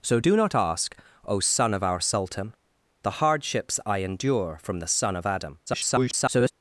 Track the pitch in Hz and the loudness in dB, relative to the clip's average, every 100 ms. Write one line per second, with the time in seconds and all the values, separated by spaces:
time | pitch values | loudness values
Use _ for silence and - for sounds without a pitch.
0 | - 117 160 214 214 123 87 82 - - | 2 2 4 4 4 2 0 0 -4 -8
1 | - _ - 101 - - 117 98 95 90 | -20 _ -4 0 2 2 2 2 0 0
2 | - 110 92 - 104 - _ _ _ _ | 0 -2 -2 -6 -10 -12 _ _ _ _
3 | 104 - 156 156 - 117 - - - 98 | -6 0 0 0 -2 -4 -2 -6 -2 -2
4 | 95 92 135 123 87 78 - 90 82 - | -2 -2 0 0 0 -6 -6 -6 -2 -2
5 | 113 90 98 95 78 71 - 123 - 127 | 0 -2 -2 -2 -6 -14 -6 -4 0 0
6 | 127 - 135 127 123 _ | 0 0 2 2 2 _